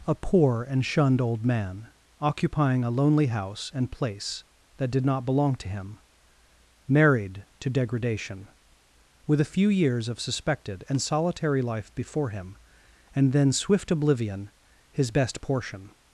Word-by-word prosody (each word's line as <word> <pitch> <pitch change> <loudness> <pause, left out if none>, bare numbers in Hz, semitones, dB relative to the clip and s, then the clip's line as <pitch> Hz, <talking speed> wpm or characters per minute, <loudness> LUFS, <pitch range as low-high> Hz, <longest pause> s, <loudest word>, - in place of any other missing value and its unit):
A 155 - +2
poor 140 - +3
and 130 0 -1
shunned 130 -2 +3
old 115 -2 -2
man, 110 -3 -2 0.3
occupying 150 -3 +1
a 120 - -1
lonely 145 +4 +4
house 105 -3 -5
and 125 -3 -3
place 105 -7 -5 0.3
that 130 -2 -3
did 135 0 0
not 135 -2 0
belong 135 +1 +2
to 115 - -12
him, 100 +2 -10 0.9
married 125 -10 +4
to 140 - -4
degradation, 120 -6 -3 0.8
with 150 0 +3
a 155 - +4
few 190 +6 +2
years 135 - +2
of 120 -2 -7
suspected 125 - -4
and 135 -1 0
solitary 155 -2 0
life 110 -5 -6
before 140 +3 -4
him, 100 -2 -12 0.6
and 135 -1 +4
then 140 0 +5
swift 195 +8 +1
oblivion 120 - 0 0.4
his 135 -5 -1
best 135 -1 0
portion. 105 -7 -5
130 Hz, 145 wpm, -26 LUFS, 110-145 Hz, 0.9 s, then